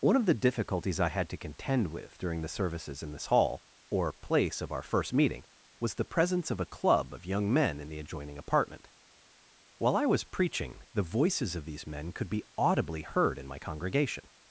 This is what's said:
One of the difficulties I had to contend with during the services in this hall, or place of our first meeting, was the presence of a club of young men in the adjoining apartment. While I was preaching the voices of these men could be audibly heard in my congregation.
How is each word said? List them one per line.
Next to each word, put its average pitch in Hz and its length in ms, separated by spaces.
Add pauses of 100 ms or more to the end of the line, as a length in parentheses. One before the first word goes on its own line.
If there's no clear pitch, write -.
One 160 140
of 247 100
the 139 160
difficulties 98 580
I 87 100
had 90 200
to - 80
contend 101 520
with - 280
during 82 240
the 80 60
services 82 560
in 76 80
this 76 160
hall, 95 340 (300)
or 87 200
place 117 480
of 76 120
our 69 100
first - 320
meeting, 135 320 (340)
was - 140
the - 180
presence 180 380
of 95 100
a 90 60
club 73 480
of 87 140
young 101 260
men 107 260
in 73 80
the 78 120
adjoining 73 400
apartment. - 500 (880)
While 123 180
I 269 120
was 180 160
preaching 73 560 (120)
the 104 120
voices 104 520
of 78 100
these 76 200
men 76 280
could 90 180
be 104 120 (140)
audibly 107 460
heard 156 340
in 67 80
my 67 140
congregation. 95 640 (260)